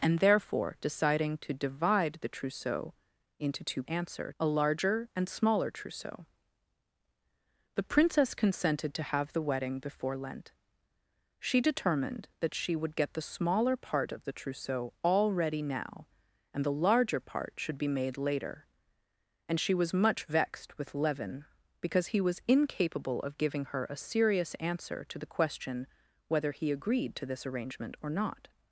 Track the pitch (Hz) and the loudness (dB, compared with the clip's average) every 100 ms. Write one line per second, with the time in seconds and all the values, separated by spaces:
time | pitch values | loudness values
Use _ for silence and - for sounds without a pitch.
0 | 165 165 196 208 - 123 85 - 151 - | 4 6 6 6 4 -2 -2 -2 -6 0
1 | 151 151 151 156 - 139 139 139 175 208 | 2 2 0 -4 -6 -4 -4 0 2 4
2 | 160 151 - - 135 - 123 78 - _ | 2 -2 -8 -6 -8 -4 -4 -4 -4 _
3 | _ _ _ _ 147 - - - 127 170 | _ _ _ _ -6 -4 -6 -6 -4 -4
4 | 170 - - - 160 151 147 156 190 220 | -4 -8 -10 -2 0 2 2 2 0 0
5 | 233 - 185 - 220 214 127 - - - | -4 -4 -4 2 2 2 0 -4 -12 -10
6 | - - 170 _ _ _ _ _ _ _ | -12 -12 -18 _ _ _ _ _ _ _
7 | _ _ _ _ _ _ _ - - - | _ _ _ _ _ _ _ -6 2 4
8 | 330 - 262 - 202 - 165 151 147 - | 6 4 2 2 2 2 0 0 -2 -4
9 | 147 143 147 165 151 135 131 131 143 - | -2 -2 0 -2 0 -2 -2 -4 -6 -4
10 | 131 135 135 147 - _ _ _ _ _ | -4 -4 -6 -10 -14 _ _ _ _ _
11 | _ _ _ _ - 254 277 - 185 151 | _ _ _ _ 0 2 2 2 2 2
12 | 131 - - _ 165 - - 160 156 156 | 0 -6 -12 _ -4 -2 -4 -2 -2 0
13 | 147 - - - 170 196 247 262 - 147 | -2 -2 -8 -2 0 2 2 0 0 -2
14 | 131 113 - - - 135 - 131 120 _ | 0 -4 -8 -6 -8 -6 -4 -4 -4 _
15 | 170 190 208 185 160 151 147 131 - - | 2 4 4 2 0 0 -2 -4 -6 -12
16 | - _ _ _ _ 143 143 143 175 233 | -18 _ _ _ _ -2 0 2 4 4
17 | 247 135 - - - - - 139 143 139 | 4 -2 -4 -6 -6 -6 -6 -2 0 0
18 | 131 131 143 143 - 151 _ _ _ _ | -2 -2 -2 -2 -4 -10 _ _ _ _
19 | _ _ _ _ - 165 - 185 170 180 | _ _ _ _ -2 -2 2 2 2 4
20 | 220 220 - 156 - - - - 143 143 | 4 2 0 2 2 -4 -16 -10 -6 0
21 | 151 143 101 135 147 _ _ _ 170 185 | 0 0 -6 -8 -12 _ _ _ 0 0
22 | 175 202 185 180 - 269 294 - 175 147 | 2 2 2 0 4 4 4 2 0 0
23 | 139 123 143 - 151 143 139 135 127 147 | -2 -2 -2 0 0 0 -2 -4 -4 -6
24 | - 220 220 196 165 - 165 175 - - | -4 2 4 2 0 -4 -4 -4 -6 -8
25 | - 156 147 - 156 - - 123 131 _ | -8 -10 -6 0 0 0 -6 -6 -6 _
26 | _ _ _ 156 147 - 151 143 202 254 | _ _ _ 0 0 -2 -2 0 0 0
27 | 127 - 131 131 135 127 120 - 117 - | 0 -6 -6 -4 -4 -4 -6 -6 -10 -6
28 | 147 165 208 - - _ _ | -4 -2 -2 -6 -20 _ _